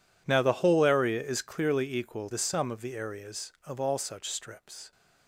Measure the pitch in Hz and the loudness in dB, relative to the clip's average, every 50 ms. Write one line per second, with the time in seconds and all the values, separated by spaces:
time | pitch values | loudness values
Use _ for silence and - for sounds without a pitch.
0 | _ _ _ _ _ - 135 131 127 131 120 - - 180 170 160 151 143 139 139 | _ _ _ _ _ 2 4 4 6 4 2 4 4 6 6 8 6 6 6 6
1 | 127 117 110 117 - 143 127 120 - - - - 156 151 143 135 131 139 131 123 | 4 2 0 -2 -2 -4 -6 -6 -6 -8 -6 -2 0 2 2 2 0 0 -2 -4
2 | 117 - - 110 104 104 120 113 - - - 170 143 123 117 107 113 127 131 110 | -4 -4 -8 -8 -8 -6 -4 -4 -4 -2 0 -2 -2 -2 -4 -6 -8 -10 -8 -6
3 | 110 110 104 101 101 104 107 - - - _ _ _ 156 135 123 135 135 139 131 | -8 -8 -8 -10 -12 -12 -12 -12 -12 -12 _ _ _ -12 -6 -4 -2 -2 0 -2
4 | - - 107 101 - - - - - 113 104 - _ - - - - - _ _ | -4 -8 -10 -10 -8 -8 -8 -8 -10 -12 -18 -18 _ -20 -18 -18 -18 -18 _ _
5 | _ _ _ _ _ | _ _ _ _ _